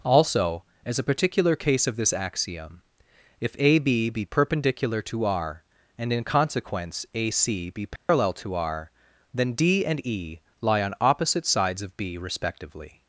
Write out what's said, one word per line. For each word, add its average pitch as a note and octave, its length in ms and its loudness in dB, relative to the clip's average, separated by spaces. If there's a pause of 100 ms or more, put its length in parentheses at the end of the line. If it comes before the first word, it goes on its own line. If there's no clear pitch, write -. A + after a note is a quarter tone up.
Also A2 600 4 (200)
as B2 140 -4
a B2+ 60 -2
particular F3 520 2
case C#3 300 0
of A#2+ 100 -2
this A2 160 0
axiom, E2+ 720 -6 (580)
if - 200 -4
A D3 180 6
B B2 320 2
be A2+ 160 -4
perpendicular C3+ 800 0
to A2+ 220 -2
r E2 360 -2 (340)
and A#2+ 160 -4
in A#2+ 120 0
consequence A2+ 880 -2
A A2+ 160 -2
C F#2+ 420 0
be G#2 160 -8
parallel A#2+ 480 0
to F#2+ 200 -8
r, D#2+ 360 -4 (440)
then B2 180 0
D F3 340 2
and D#3+ 200 -2
E F2 340 -6 (220)
lie G#2+ 200 2
on G2+ 200 -2
opposite D3+ 440 2
sides F#2+ 360 0
of F#2+ 160 -10
B F2+ 180 -6
respectively. E2 840 -8 (100)